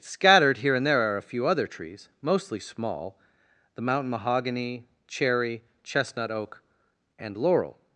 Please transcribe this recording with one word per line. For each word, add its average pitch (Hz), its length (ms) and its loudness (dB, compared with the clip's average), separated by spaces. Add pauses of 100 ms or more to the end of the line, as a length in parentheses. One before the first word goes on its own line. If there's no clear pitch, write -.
Scattered 170 540 6
here 135 160 0
and 127 120 0
there 120 280 2
are 101 40 -2
a 98 40 -4
few 120 240 -6
other 147 220 0
trees, 90 420 -14 (140)
mostly 151 360 -2
small, 95 600 -8 (560)
the 113 80 -8
mountain 127 260 -2
mahogany, 123 800 -4 (200)
cherry, 120 560 -2 (200)
chestnut 120 480 -4
oak, 107 320 -6 (560)
and 101 160 -10
laurel. 120 440 0 (160)